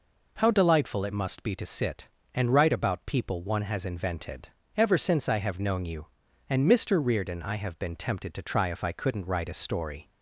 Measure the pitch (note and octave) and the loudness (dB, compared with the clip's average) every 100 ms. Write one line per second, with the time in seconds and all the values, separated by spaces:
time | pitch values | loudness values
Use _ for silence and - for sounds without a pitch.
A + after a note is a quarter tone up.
0 | _ _ _ - A3+ G#3 F3 D#3+ - G#2 | _ _ _ 2 4 6 6 6 2 -2
1 | G2+ G#2 F#2+ - G#2+ F#2 - - F#2 - | -2 -2 -2 -4 -4 -4 -2 0 0 -4
2 | - _ _ - A#2+ C3+ D#3 A2 G2+ F2+ | -16 _ _ -2 4 4 4 2 0 -2
3 | - C3+ - F2+ F#2+ G#2+ G2 G#2 F2+ F2 | -2 -2 -2 -6 -2 -2 -2 -4 -4 -4
4 | F#2 E2 - C2+ - _ _ - A3 E3+ | -4 -4 -8 -12 -14 _ _ 0 2 4
5 | - D#3+ - A2 G2 F2+ G2+ F#2 F2 D#2 | 4 2 2 0 -2 -2 -2 0 -2 -6
6 | D2+ _ _ _ _ C3 C#3+ B3+ - F#3 | -10 _ _ _ _ 2 6 4 4 0
7 | B2+ A2 F2+ F2 F#2+ G#2 G2+ E2 F2 E2+ | 2 0 -2 -6 -6 -4 -6 -4 -6 -4
8 | - G2+ F2 - - A#2 F#2 E2+ F2+ - | -4 -4 -6 -8 -4 -2 -2 -2 -6 -2
9 | C3+ G#2+ F2+ F2+ E2+ - - F#2 D#2 D2 | -4 -4 -4 -4 -2 -6 -4 -4 -4 -8
10 | - _ | -16 _